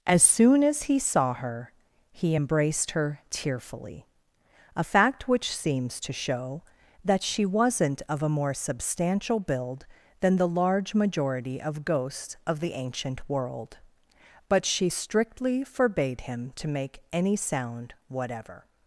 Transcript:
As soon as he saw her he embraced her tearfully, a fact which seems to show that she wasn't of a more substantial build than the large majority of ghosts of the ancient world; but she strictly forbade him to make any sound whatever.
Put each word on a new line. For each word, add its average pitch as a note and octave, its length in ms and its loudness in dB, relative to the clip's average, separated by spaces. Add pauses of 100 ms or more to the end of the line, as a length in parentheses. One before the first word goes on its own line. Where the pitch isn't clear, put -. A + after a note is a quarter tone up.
As F3+ 160 6
soon C4 400 8
as D4 200 2
he C#4 160 2
saw C3 360 2
her A#2+ 360 -8 (400)
he E3 240 0
embraced D3+ 580 0
her D3 300 -2 (100)
tearfully, A#2 760 -8 (680)
a E3+ 80 -2
fact G#3 480 2
which - 280 0
seems C3 460 -2
to - 100 -8
show C3 500 -4 (420)
that F#3+ 180 4
she - 240 0
wasn't F#3+ 640 2
of D3+ 140 -2
a D#3 60 2
more C#3+ 260 2
substantial F3+ 840 -2
build C3 460 -4 (340)
than F#3 160 4
the F3+ 120 4
large F#3 460 2
majority C3+ 680 0
of D3+ 240 -6
ghosts C#3 520 -2 (100)
of D#3 140 -2
the E3 140 -4
ancient B2+ 540 -6
world; B2+ 500 -4 (720)
but F#3+ 180 4
she - 240 0
strictly B3+ 760 -2
forbade E3 580 0
him B2 340 -8
to - 120 -8
make C#3 340 -6 (100)
any F#3+ 260 0
sound A#2+ 560 -6 (160)
whatever. A#2+ 560 -8 (220)